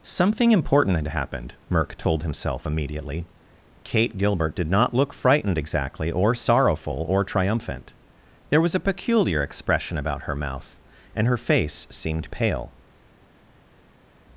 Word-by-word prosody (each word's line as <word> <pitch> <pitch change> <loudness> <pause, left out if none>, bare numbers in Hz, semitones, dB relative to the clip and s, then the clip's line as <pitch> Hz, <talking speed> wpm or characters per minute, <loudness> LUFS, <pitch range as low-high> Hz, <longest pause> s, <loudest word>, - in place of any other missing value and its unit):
Something 215 +6 +3
important 145 - +4
had 80 -2 -2
happened, 70 -5 -6
Murk - - 0
told 80 -1 -1
himself 75 -4 -3
immediately. 75 +1 -5 0.6
Kate 110 -1 0
Gilbert 95 -6 0
did 85 -2 -3
not 120 +5 +3
look 140 +2 +2
frightened 125 - +2
exactly 80 +1 -3
or 105 +8 +2
sorrowful 80 -7 +2
or 95 +3 +2
triumphant. 95 - -3 0.6
There 150 +2 +5
was 170 +1 +1
a - - +3
peculiar 195 - +1
expression 70 - -1
about - - -4
her 75 - -4
mouth, 70 -2 -8 0.4
and 110 +2 +1
her 125 0 +2
face 75 -10 +2
seemed 80 0 -1
pale. - - -3
95 Hz, 135 wpm, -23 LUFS, 75-125 Hz, 0.6 s, There